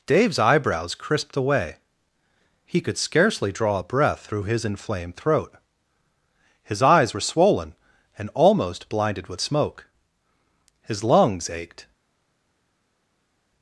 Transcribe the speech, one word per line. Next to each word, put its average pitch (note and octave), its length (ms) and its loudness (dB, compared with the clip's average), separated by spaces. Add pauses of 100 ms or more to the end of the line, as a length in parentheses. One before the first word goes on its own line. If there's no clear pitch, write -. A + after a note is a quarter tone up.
Dave's F3 340 2
eyebrows A2 560 2
crisped - 420 -6
away. B2+ 400 -2 (880)
He - 160 -2
could - 160 -6
scarcely E3 540 0
draw G2+ 280 -2
a F#2 40 -4
breath B2 400 -2
through G#2 220 -6
his A2 200 -4
inflamed F#2+ 520 -8
throat. C#3+ 400 -2 (1080)
His G#2 180 -4
eyes C#3 340 6
were G#2 60 -6
swollen C3 560 0 (420)
and G#2+ 160 -8
almost C#3 560 2
blinded G#2 380 -2
with F2+ 140 -10
smoke. - 480 -4 (960)
His G#2+ 200 -6
lungs A#2 460 2
ached. - 380 -12 (1700)